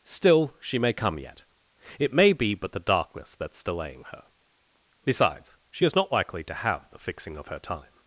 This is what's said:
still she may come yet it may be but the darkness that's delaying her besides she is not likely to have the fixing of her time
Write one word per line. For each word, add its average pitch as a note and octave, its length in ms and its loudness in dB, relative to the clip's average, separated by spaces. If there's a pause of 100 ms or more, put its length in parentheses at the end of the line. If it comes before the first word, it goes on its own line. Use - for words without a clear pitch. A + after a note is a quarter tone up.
still D#3+ 560 4
she - 200 -4
may A#2+ 140 2
come F2+ 260 -2
yet C2 240 -16 (560)
it C#3+ 140 0
may F#3+ 200 6
be G#2+ 220 0
but - 160 -8
the - 80 -6
darkness - 560 0
that's - 280 -8
delaying D#2 480 -6
her C2+ 120 -16 (800)
besides G#2+ 540 0 (120)
she - 160 0
is D#3+ 120 2
not F#3+ 160 0
likely F#2 340 -2
to - 80 -10
have G2 380 -4
the - 80 -20
fixing - 380 -10
of D2 120 -14
her D2+ 120 -10
time - 300 -10 (160)